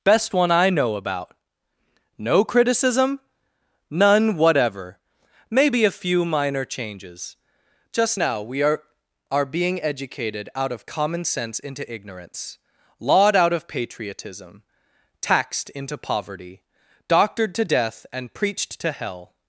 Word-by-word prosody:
"Best 220 +2 +4
one 180 -1 +3
I 175 +3 +5
know 125 - +1
about." 95 -2 -6 0.8
"No 115 - +3
criticism?" 255 +3 +3 0.7
"None 205 +5 +5
whatever. 120 - +2 0.5
Maybe 250 -2 +4
a 205 - +4
few 180 -1 0
minor 145 -4 -1
changes. 100 -8 -9 0.6
Just 230 -2 +1
now 140 - -1
we 130 +6 -5
are 150 +1 +2 0.5
are 140 0 +1
being 175 +5 -1
educated 130 -8 -5
out 135 0 -2
of 120 -4 -8
common 165 +3 -3
sense 115 -6 -2
into 135 -4 -10
ignorance; 95 -6 -11 0.4
lawed 200 +2 +5
out 175 -2 +5
of 170 - -3
patriotism; 110 -4 -9 0.6
taxed - - 0
into 140 +1 -8
poverty; 95 -5 -7 0.5
doctored 210 +3 +3
to 225 - +1
death 115 - -1
and 125 -1 -8
preached 205 -2 -3
to 165 - -1
hell..." 90 -11 -10
150 Hz, 125 wpm, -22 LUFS, -, 0.8 s, I